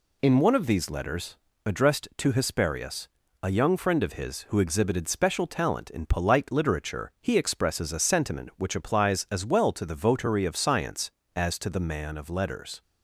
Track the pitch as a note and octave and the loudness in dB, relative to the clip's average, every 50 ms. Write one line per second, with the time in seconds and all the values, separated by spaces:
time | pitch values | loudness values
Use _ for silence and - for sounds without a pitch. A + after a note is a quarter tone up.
0 | _ _ _ _ - C#3 C3 C3 D3+ G#3+ C4 C4 F3 A#2 G#2 F2+ D#2+ - D#2+ C#2 | _ _ _ _ 4 6 6 6 6 4 4 2 2 2 2 0 0 -4 -6 -6
1 | C2 B1 D#2 F2 - - - _ _ _ _ _ _ A2 F#2 - C3 C#3+ D3 - | -6 -4 -6 -6 -6 -10 -16 _ _ _ _ _ _ -4 0 4 4 2 2 2
2 | - - _ - - C#3+ A2+ C3+ C3 - - - G2 D#2+ C#2+ B1 B1 C2+ - - | -8 -12 _ -2 0 0 2 2 -2 0 0 0 0 0 0 -4 -8 -10 -10 -12
3 | - _ _ _ _ _ _ _ - F#2+ F#2+ G#2 C3 D#3+ F#3 F3+ - F#3 F3 D3+ | -12 _ _ _ _ _ _ _ -4 0 2 2 2 2 2 2 0 0 2 2
4 | G2 D#2+ - - C#2 B1+ C2 - - - - G#2 F#2+ D#2+ D#2 G#2+ G#2+ F#2 F2+ F2+ | 0 -2 -4 -6 -8 -8 -8 -12 -8 0 2 2 2 2 2 0 0 2 0 -2
5 | D#2+ - - - F3+ F#3+ - - F3+ - - - E3+ D3+ E2+ A1+ - - - - | -2 -4 -2 0 0 0 2 0 -4 -4 -2 -2 0 0 0 -2 -6 -10 -10 -10
6 | D#2 _ - F#2+ F2 G2 A#2+ C#3+ - - A2+ D3 D#3 C#3+ F#2 D2 - - - B1 | -2 _ 0 2 4 4 4 4 4 0 -2 0 2 2 0 0 -2 -6 -8 -8
7 | A1 - _ _ - - A#3+ F#3+ - - - _ F#2 E2 - - E2+ D2 E2 D#2 | -8 -10 _ _ -2 2 2 2 2 0 -2 _ 0 0 0 -2 -6 -4 -2 -2
8 | - - F#3+ E3 D3 - D#2+ C2+ B1 - _ - F#2+ F#2+ - F#2 - - A2+ G#2+ | 0 2 2 0 0 -2 -4 -8 -8 -14 _ -6 -4 -4 -4 -6 -4 0 2 2
9 | G#2 G2+ F#2+ F2+ - _ G#2 F#2 F#2+ A2+ E3+ A3+ A3 C3 F2+ - G2 E2 E2 D2 | 4 4 2 0 -2 _ -4 -4 -2 0 2 4 2 2 0 -2 -6 -6 -6 0
10 | G2+ A2 C3 B2+ - A#2 A2 G2+ F#2+ E2+ - - - D3+ C#3 G#2 C#2+ A1+ G#1 - | 2 2 2 2 0 0 0 2 0 0 -2 -2 0 2 2 0 0 -4 -6 -8
11 | - - _ _ _ _ _ F2 F2 F2 - - - G2+ D#2+ F#2+ F2+ E2 D#2 D2+ | -8 -8 _ _ _ _ _ -2 -2 -2 -2 -4 -6 -4 -2 -2 -2 -2 -4 -4
12 | D2+ D2+ D2+ D2+ D2 D#2 E2+ F#2 G2 - B1+ - - - - - _ _ _ _ | -6 -8 -8 -10 -8 -6 -4 -4 -2 -4 -4 -10 -10 -14 -16 -18 _ _ _ _